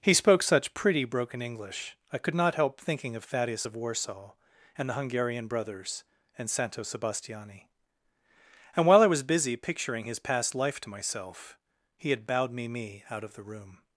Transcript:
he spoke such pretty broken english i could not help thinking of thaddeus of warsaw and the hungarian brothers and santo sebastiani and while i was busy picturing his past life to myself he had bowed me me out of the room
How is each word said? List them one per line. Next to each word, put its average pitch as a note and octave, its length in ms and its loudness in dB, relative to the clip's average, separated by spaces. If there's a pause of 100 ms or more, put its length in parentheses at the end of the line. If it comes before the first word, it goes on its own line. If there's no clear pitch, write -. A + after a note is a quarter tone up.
he G3 140 6
spoke F#3+ 260 8
such - 320 4
pretty E3 300 2
broken B2 400 -4
english A2 520 -10 (160)
i C#3+ 60 -6
could - 160 -2
not F3 220 2
help - 260 2
thinking C#3 340 -4
of A2 80 -8
thaddeus A#2+ 440 -2
of A2 100 -8
warsaw A2 560 -6 (460)
and C3+ 100 -4
the B2 60 -4
hungarian A#2+ 540 -2
brothers A2 560 -6 (340)
and A#2 100 -6
santo A#2 340 -4
sebastiani G#2+ 880 -8 (1040)
and E3+ 100 4
while G3 160 10
i G#3+ 60 8
was D3 160 2
busy C#3 320 0
picturing A#2 500 -6
his A#2 140 -8
past B2 340 -2
life C3+ 280 -2
to - 80 -12
myself G2+ 680 -10 (380)
he D3 160 -2
had A2+ 160 -2
bowed B2+ 240 0
me A#2+ 160 -8
me A2 420 -10
out A2 140 -6
of G#2+ 100 -14
the G#2+ 80 -16
room G2+ 400 -16 (160)